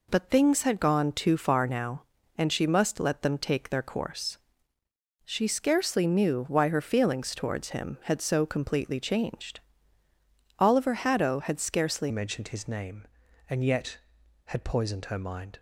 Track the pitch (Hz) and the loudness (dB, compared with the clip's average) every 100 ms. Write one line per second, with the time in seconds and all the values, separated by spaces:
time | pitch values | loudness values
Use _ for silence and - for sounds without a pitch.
0 | _ 185 - 262 285 285 262 214 151 151 | _ 0 4 6 6 4 2 2 2 4
1 | 147 - 180 160 - 131 127 120 120 127 | 2 0 2 2 2 2 2 -2 -6 -8
2 | _ _ _ - 156 - 156 175 208 - | _ _ _ -2 -2 2 2 4 2 0
3 | 147 143 147 143 - 139 - 135 - - | -2 0 -2 -2 -2 -2 -2 -4 -4 -8
4 | - - - - _ _ _ _ _ _ | -8 -8 -10 -10 _ _ _ _ _ _
5 | _ _ - - 220 - - 330 - - | _ _ -10 -2 -2 0 2 2 2 0
6 | 170 180 196 127 131 147 151 156 - 233 | 2 4 2 2 0 2 2 0 2 2
7 | 226 131 123 - 123 - - 131 - 139 | 2 0 -6 -6 -4 -4 -4 -8 -6 -8
8 | - 156 - 156 156 151 139 147 - 131 | -4 -2 2 0 2 -2 -2 -2 -2 -6
9 | - 208 220 - - - _ _ _ _ | -2 -2 -2 -8 -16 -16 _ _ _ _
10 | _ _ _ _ _ - 196 254 262 233 | _ _ _ _ _ 2 4 6 2 -2
11 | 254 247 139 135 - 147 - 175 160 - | 0 2 2 0 -2 -4 -2 -2 -2 -2
12 | 147 110 104 - 104 107 - 110 95 104 | -4 -2 -4 -8 -8 -8 -6 -8 -8 -12
13 | 101 _ _ _ _ 131 131 127 - - | -18 _ _ _ _ -2 2 0 -2 -16
14 | _ _ _ _ - - - 123 110 98 | _ _ _ _ -8 -6 0 0 0 -4
15 | - 101 95 92 95 - | -6 -6 -6 -8 -10 -14